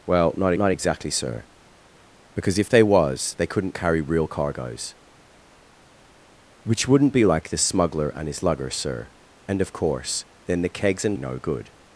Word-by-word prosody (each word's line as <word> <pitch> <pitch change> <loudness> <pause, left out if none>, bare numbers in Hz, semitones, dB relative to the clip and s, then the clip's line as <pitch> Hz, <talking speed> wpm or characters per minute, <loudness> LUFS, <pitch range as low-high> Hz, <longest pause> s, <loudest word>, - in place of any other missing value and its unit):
"Well, 85 -2 +3
not 95 -2 +2
not 100 -1 +2
exactly, 90 - -2
sir, - - -3 0.9
because - - -1
if 105 -1 +2
they 115 -1 +8
was, 100 -11 +3
they - - +1
couldn't 95 -3 -3
carry 85 -2 0
real 80 +1 0
cargoes, 70 -5 -6 1.7
which 115 +4 +1
wouldn't 140 +1 +6
be 125 -4 +5
like 80 -5 +2
the - - -5
smuggler 75 -2 +2
and 75 0 -9
his 70 - -7
lugger, 65 -1 -1
sir, - - -5 0.4
and, 100 0 -2
of 95 - -2
course, - - -2 0.2
then 90 -1 -1
the 90 - 0
kegs 95 0 -1
and 105 -2 0
no 65 -5 -7
good. - - -6
90 Hz, 165 wpm, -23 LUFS, 75-105 Hz, 1.7 s, they